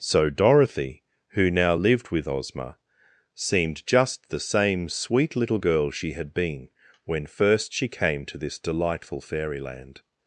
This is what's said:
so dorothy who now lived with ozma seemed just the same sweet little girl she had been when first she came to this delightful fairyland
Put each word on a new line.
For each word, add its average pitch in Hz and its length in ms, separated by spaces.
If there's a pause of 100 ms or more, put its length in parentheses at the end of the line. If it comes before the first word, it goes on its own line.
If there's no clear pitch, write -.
so 78 280
dorothy 92 720 (300)
who 95 180
now 87 240
lived 107 360
with 80 160
ozma 65 520 (560)
seemed 82 520
just - 440
the 76 100
same 98 480
sweet 135 480
little 113 220
girl 80 340
she 78 220
had 76 240
been 76 340 (340)
when 80 220
first 107 480
she 127 140
came 76 380
to - 120
this 71 220
delightful 82 600
fairyland 67 840 (240)